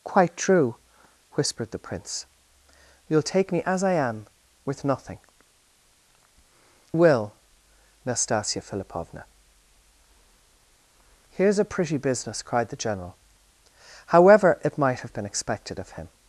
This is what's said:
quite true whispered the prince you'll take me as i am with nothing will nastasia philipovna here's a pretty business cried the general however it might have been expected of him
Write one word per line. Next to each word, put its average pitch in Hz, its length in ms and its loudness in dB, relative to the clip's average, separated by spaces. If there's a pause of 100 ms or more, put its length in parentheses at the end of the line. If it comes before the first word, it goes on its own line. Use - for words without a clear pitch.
quite 180 320 2
true 160 420 2 (560)
whispered - 380 -6
the 87 80 -12
prince - 460 -12 (800)
you'll 156 140 2
take 190 320 -2
me 175 140 -2
as 185 180 -2
i 190 100 0
am 117 340 -4 (380)
with 139 200 -8
nothing - 340 -4 (1700)
will 143 440 4 (680)
nastasia 110 560 -4
philipovna - 640 -12 (2000)
here's 196 300 0
a 202 60 0
pretty 160 320 -4
business 127 460 -4
cried 120 260 -2
the 139 80 -14
general 92 400 -8 (920)
however 185 560 8
it - 140 -4
might 131 240 0
have - 120 -14
been 104 120 -8
expected - 540 -8
of 92 120 -12
him 80 180 -16 (200)